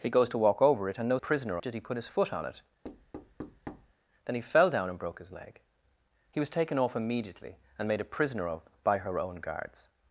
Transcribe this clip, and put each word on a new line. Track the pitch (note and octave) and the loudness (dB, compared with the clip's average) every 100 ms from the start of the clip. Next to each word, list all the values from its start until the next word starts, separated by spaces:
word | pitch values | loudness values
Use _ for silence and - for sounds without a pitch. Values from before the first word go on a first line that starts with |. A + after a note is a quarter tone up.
He | C3 | 4
goes | B2+ A#2+ | 4 4
to | A#2+ | 4
walk | G#2+ G2+ | 4 6
over | C#3 A#2+ F#2+ | 6 4 -2
it, | G2 | -2
and | A#2 | 0
no | B2+ | 0
prisoner | - D3+ A#2+ F2 | 0 -2 0 -4
did | B2+ | -4
he | A2+ | -8
put | - B2 | -6 -6
his | - | -4
foot | - G3 | 0 0
on | E2+ C#2 | -2 -6
it, | - _ _ - - _ - - _ - _ - - _ _ _ _ | -10 _ _ -18 -18 _ -18 -18 _ -16 _ -16 -16 _ _ _ _
than | - | -6
he | B2 | -6
fell | - D#3 F3+ | 2 6 6
down | B2+ F#2 | 4 -2
and | F2+ | -4
broke | F2 - | -8 -8
his | F2+ | -14
leg. | E2 - - _ _ _ _ _ _ _ | -14 -16 -20 _ _ _ _ _ _ _
He | - | -4
was | D3 | -2
taken | E3 D#3+ C#3 | 0 0 2
off | B2 | 0
immediately | A#2+ A2+ A#2+ G#2 - - - _ - | 0 -2 -2 -4 -12 -16 -16 _ -6
and | G#2+ | -2
made | G#2+ | 0
a | |
prisoner | G2+ - D3 A#2 F2 | -2 -2 -2 0 -4
of | E2 - _ | -4 -10 _
by | - G2+ | 2 2
her | F#2+ F2 | 0 -2
own | F#2 F2 | -4 -6
guards. | D#2+ D#2 - - - _ _ | -8 -8 -10 -14 -20 _ _